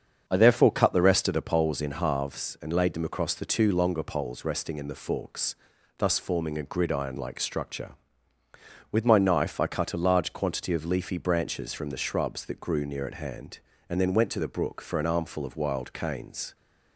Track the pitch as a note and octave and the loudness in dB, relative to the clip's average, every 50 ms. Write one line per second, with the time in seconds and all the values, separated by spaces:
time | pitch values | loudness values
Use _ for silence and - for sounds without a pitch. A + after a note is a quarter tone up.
0 | _ _ _ _ _ _ F#2+ F#2+ G#2+ A#2+ - - C#3+ A2+ - - B2 - - F#2 | _ _ _ _ _ _ 4 8 8 8 8 8 6 6 6 4 2 4 4 6
1 | F2 F#2+ F#2 - - G2 D#2+ D#2+ D2+ - E2 E2 D#2+ D#2+ D2 C2+ D2+ C#2+ C#2 D#2 | 6 6 6 6 0 0 -2 -2 -2 0 0 2 2 2 0 -2 -4 -4 -2 0
2 | F2 D#2+ C#2 C#2 C#2+ C#2 - - - - - _ - D#2 D#2+ F2+ F2+ F2+ E2+ E2 | 0 0 2 0 -2 -4 -6 -8 -10 -10 -10 _ -6 -2 0 2 2 2 0 -2
3 | E2 E2+ - - E2+ E2 - - - - - - A2 G#2 F#2 F2 F2+ F2+ F2 D#2 | -6 -4 -2 -4 -4 -4 -4 -6 -4 -4 0 2 2 4 4 2 2 0 0 -2
4 | D2+ - - D2 C#2 B1 B1+ - - D#2+ D2+ - - - D#2 D2 C#2+ D2 D2 - | -4 -4 -4 -4 -4 -4 -8 -6 -4 -4 -4 -4 -6 -6 -6 -6 -6 -8 -8 -8
5 | - - D#2 C2 G1+ - - - - - - _ _ _ _ _ _ _ _ - | -4 -4 -4 -4 -4 -8 -8 -8 -8 -8 -8 _ _ _ _ _ _ _ _ -2
6 | G#2 F#2+ - - - - F2+ E2+ E2 D#2 D2+ D#2 D2 - - F2+ F2 D#2 D#2 C#2 | 0 0 0 -2 -2 -2 -2 0 0 -2 -4 -4 -6 -4 -2 -2 0 0 0 -2
7 | C#2 C2+ C2 C#2 C2 B1 - - - - - - C#2 _ - - A1+ G1+ - _ | -2 -4 -6 -6 -8 -8 -6 -6 -8 -4 -4 -6 -6 _ -8 -10 -10 -12 -12 _
8 | _ _ _ _ _ _ _ _ _ _ - - - - - - - _ - A2+ | _ _ _ _ _ _ _ _ _ _ -20 -20 -20 -20 -20 -20 -12 _ -2 0
9 | G#2+ A#2+ A2+ G2+ G2 G2 F2 D2+ D#2 E2+ - - D#2 - - - E2+ - - F2 | 6 8 6 8 8 6 4 4 2 -2 0 -2 -2 0 0 -2 -2 -2 -2 0
10 | E2+ F#2 F#2 F2+ E2+ - - - G2+ F2+ - - - - F2 D#2+ D#2 E2+ F2+ F#2 | 2 4 4 4 2 0 -4 -2 -2 -2 -2 -2 -2 -2 -2 -2 0 0 -2 -2
11 | F2 - F#2 E2 - F2+ F2 E2+ D#2 - - - B1 A#1 - - D2+ D2 C#2 C2 | 0 -2 -6 -2 0 2 2 2 0 -2 -6 -8 -8 -8 -6 -6 -6 -6 -4 -6
12 | - - - F2 D2+ B1 G#1 - - - - - - - E2 D2+ C#2+ C#2+ C#2 C#2 | -6 -4 -2 -2 -2 -2 -4 -8 -8 -8 -10 -8 -2 -2 0 0 0 -2 -4 -4
13 | C#2 A#1 - F2+ D#2 C#2 A#1 A1 C2 D#2+ - - _ _ _ _ _ _ F2 F#2 | -6 -6 -6 -8 -8 -8 -8 -8 -12 -14 -16 -20 _ _ _ _ _ _ 0 0
14 | F#2+ F2+ F#2 G#2+ A#2 - - G2+ D#2+ C#2+ - F2+ D#2+ - - - - - F2+ D#2+ | 2 2 4 2 2 2 0 -4 -4 -4 -2 -4 -4 -4 -4 -10 -8 -4 -2 0
15 | D2+ E2 E2 E2+ E2 - - D#2 C#2 C2+ - D#2 D2+ D2 C#2 C2 B1+ - _ - | 0 2 0 0 -2 -4 -6 -6 -6 -6 -4 -4 -2 -2 -2 -4 -6 -8 _ -6
16 | - D#2+ C#2+ A#1+ A1 G1+ - - - - - _ _ _ _ _ _ _ _ | -4 -4 -4 -6 -8 -12 -12 -12 -12 -12 -14 _ _ _ _ _ _ _ _